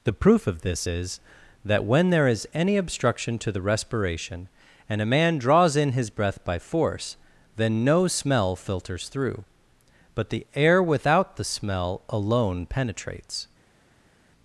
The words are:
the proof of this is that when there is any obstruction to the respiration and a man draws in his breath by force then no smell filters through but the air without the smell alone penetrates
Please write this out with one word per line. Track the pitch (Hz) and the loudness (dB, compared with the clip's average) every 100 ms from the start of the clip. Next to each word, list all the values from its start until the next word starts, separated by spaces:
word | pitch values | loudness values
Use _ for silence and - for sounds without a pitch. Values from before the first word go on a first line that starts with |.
the | - | -4
proof | - 190 226 - | 2 4 4 2
of | 85 | -4
this | 95 85 - | -4 -4 -4
is | 85 90 - - - - _ | -4 -6 -10 -16 -20 -20 _
that | 101 104 | -2 0
when | 104 135 180 | 2 2 4
there | 170 135 | 4 4
is | 110 - | 2 -2
any | 151 185 202 | -2 0 0
obstruction | 175 - 123 - - 117 | -2 0 0 0 -6 -4
to | - | -4
the | 98 | -2
respiration | 95 107 - 117 95 82 - 87 92 _ _ - - | 0 -2 -2 -2 -2 -4 -8 -12 -14 _ _ -20 -6
and | 107 | -4
a | 107 | 0
man | 135 170 160 | 2 2 2
draws | 120 160 180 | 4 4 6
in | 143 143 | 2 0
his | 127 110 | 0 -4
breath | - 101 - | -2 -2 -2
by | - 87 | -6 -6
force | - 165 123 90 - - - _ _ - | -4 -2 -2 -2 -12 -14 -20 _ _ -2
then | 110 110 | 0 2
no | 127 170 185 | 2 4 2
smell | - 143 131 95 | -2 0 0 0
filters | 90 - 95 - 90 - | -2 -4 -6 -6 -10 -8
through | 135 127 104 - _ _ _ _ _ _ | -4 -4 -6 -14 _ _ _ _ _ _
but | - 107 | -6 -4
the | 113 - | -6 -6
air | 143 156 185 | 0 4 4
without | 175 139 151 165 - | 4 0 4 2 2
the | - | -6
smell | 101 - 104 92 90 98 - | -8 -6 -4 -2 -2 -4 -6
alone | 110 101 120 107 90 | -4 0 0 0 -2
penetrates | 87 - 127 - - 90 - - - _ _ _ _ _ _ _ _ _ | -4 -4 -4 -6 -12 -14 -12 -12 -12 _ _ _ _ _ _ _ _ _